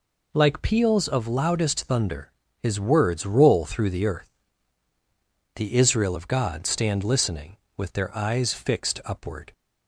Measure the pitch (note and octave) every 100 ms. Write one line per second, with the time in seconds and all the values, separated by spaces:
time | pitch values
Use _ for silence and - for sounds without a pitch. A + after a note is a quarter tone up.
0 | _ _ _ D3 D3 - - A3 A#3 G#3+
1 | - C3 A2+ B2 D#3 E3+ D#3 - - B2
2 | G2+ C#2+ - _ _ _ A#2+ G2+ G2+ D#3
3 | G2+ E2+ G2+ A2 D3 F#2 D#2 - G#2 F2+
4 | G#2 F2+ - _ _ _ _ _ _ _
5 | _ _ _ _ _ - G#2+ B2 B2 A#2
6 | G2 F2 - C3 A2 D#2 - - A2 G2
7 | G2+ C3 - D#2+ D2 F#2+ _ - G2 -
8 | F#2+ A2 G#2 A#2+ B2 - - A2+ - -
9 | - G2 - D2+ D#2 _ _ _